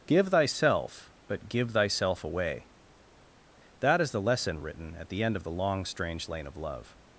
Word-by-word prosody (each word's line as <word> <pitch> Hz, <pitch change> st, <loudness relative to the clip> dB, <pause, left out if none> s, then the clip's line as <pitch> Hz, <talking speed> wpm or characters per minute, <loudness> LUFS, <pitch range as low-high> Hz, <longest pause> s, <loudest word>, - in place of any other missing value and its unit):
Give 190 Hz, +5 st, +5 dB
thyself, 155 Hz, -8 st, +3 dB, 0.2 s
but -, -, -7 dB
give 120 Hz, 0 st, 0 dB
thyself 100 Hz, -4 st, +2 dB
away. -, -, -4 dB, 1.1 s
That 175 Hz, -, +5 dB
is 155 Hz, -6 st, +1 dB
the 105 Hz, -4 st, -2 dB
lesson 100 Hz, -8 st, 0 dB
written 80 Hz, +2 st, -11 dB
at 80 Hz, -, -13 dB
the 100 Hz, +4 st, -2 dB
end 115 Hz, -2 st, +1 dB
of 90 Hz, -, -6 dB
the 80 Hz, -, -7 dB
long 95 Hz, +1 st, -2 dB
strange 85 Hz, -2 st, -5 dB
lane 80 Hz, -3 st, -7 dB
of 70 Hz, -, -14 dB
love. -, -, -9 dB
95 Hz, 175 wpm, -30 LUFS, 85-120 Hz, 1.1 s, Give